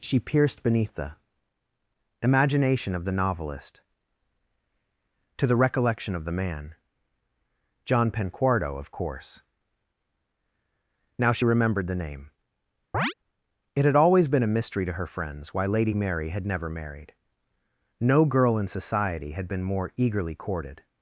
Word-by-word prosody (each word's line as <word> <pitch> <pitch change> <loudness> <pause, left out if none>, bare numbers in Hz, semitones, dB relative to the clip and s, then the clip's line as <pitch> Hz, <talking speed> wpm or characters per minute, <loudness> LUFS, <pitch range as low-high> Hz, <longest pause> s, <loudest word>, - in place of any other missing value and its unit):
She 130 - +2
pierced 145 +4 +1
beneath 115 -3 +1
the 75 0 -8 1.1
imagination 130 -4 +3
of 90 -1 -6
the 95 - -2
novelist 90 -7 -4 1.6
to - - +2
the 125 -2 +3
recollection 120 -5 +1
of 80 -2 -7
the 85 - -5
man. 85 -4 -5 1.1
John 120 -2 +3
Penquarto 105 - -1
of 70 - -13
course! - - -8 1.8
Now 120 -1 +4
she 120 +1 +1
remembered 115 -5 +2
the 95 - -3
name. 75 -4 -9 1.4
It 140 0 +2
had 145 -1 +5
always 175 +3 +7
been 140 -2 +2
a 110 0 +1
mystery 100 -4 -1
to 90 - -4
her 90 +1 -5
friends 75 -1 -8
why 95 0 -1
Lady 110 +2 +1
Mary 90 -6 -2
had 100 +3 -6
never 90 -4 -3
married. 75 -2 -11 0.9
No 135 +6 +6
girl 130 -5 +3
in 100 -2 -2
Society 95 -6 -1
had 95 0 -7
been 95 0 -5
more 95 -1 -4
eagerly 105 -9 -1
courted. - - -8
100 Hz, 135 wpm, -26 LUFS, 85-120 Hz, 1.8 s, always